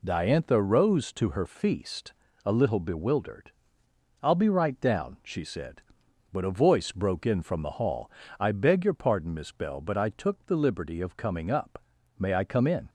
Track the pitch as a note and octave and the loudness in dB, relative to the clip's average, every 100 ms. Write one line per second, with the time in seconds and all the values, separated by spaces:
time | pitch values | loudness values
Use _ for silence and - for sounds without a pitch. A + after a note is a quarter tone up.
0 | F#2 F2 F2+ D#3 - A#2 G2 A#2 G#3 F3+ | 0 0 2 0 2 2 4 4 4 2
1 | - - A2 G2+ F2 - G#3 D#2+ - - | -2 -2 -2 -2 -6 -2 -2 -2 -6 -14
2 | - _ _ _ G2+ A2+ C3 G#2 E2+ D#2+ | -16 _ _ _ -2 2 4 2 -2 -4
3 | G2 C#3+ F2 - - _ _ _ _ _ | -2 -2 -4 -16 -20 _ _ _ _ _
4 | _ _ C#3 F3 G#3+ F#3 D#3+ B2+ C3 G2 | _ _ 0 4 4 4 2 2 2 2
5 | C2 - - - D#2 - C2 - _ _ | -2 -12 -12 -10 -8 -10 -10 -14 _ _
6 | _ _ _ F#2 F#2 F#2 E3 B2+ - F#2+ | _ _ _ -4 -2 4 6 6 0 -2
7 | G2+ F2+ A#2+ G2 - E2+ D2+ - A2 A#1+ | 0 0 0 0 -2 -4 -4 -4 -4 -4
8 | - - - - G#2 G#2 C3+ F#3 G3 E3+ | -8 -18 -20 -2 -2 2 2 2 0 0
9 | - G2+ D#2+ D#2+ D2 - D#2 C#2 D#2+ G2+ | 0 0 -2 -6 -8 -8 -8 -6 -4 -2
10 | G#2+ - G3 G3 _ E3 D3 F#2+ E2 E2 | -2 -2 -4 -4 _ 0 0 0 -8 -6
11 | F2+ - A2 F2 E2 D3 - - _ _ | -8 -6 -6 -4 -4 -4 -6 -18 _ _
12 | _ _ F#2+ F#2 G2 B2+ C3 F3 - | _ _ 0 0 0 2 2 0 -4